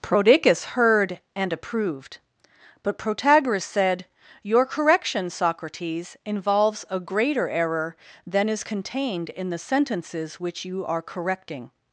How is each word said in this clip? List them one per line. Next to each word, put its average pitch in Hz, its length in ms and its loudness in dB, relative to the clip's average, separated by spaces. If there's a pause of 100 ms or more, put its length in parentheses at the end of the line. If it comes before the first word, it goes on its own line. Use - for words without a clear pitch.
Prodicus 214 640 6
heard 214 540 2 (160)
and 190 180 -2
approved; 165 640 -6 (640)
but 202 160 -4
Protagoras 247 640 2
said: 185 440 0 (340)
Your 226 240 4
correction, 294 640 0
Socrates, 170 960 -4
involves 208 640 0
a 190 100 -2
greater 208 480 0
error 160 480 -2 (300)
than 196 240 0
is 214 140 -4
contained 202 680 -6
in 185 180 -8
the 170 100 -4
sentences 180 800 -2
which 175 260 -8
you 185 200 -6
are 165 180 -4
correcting. 170 680 -8 (220)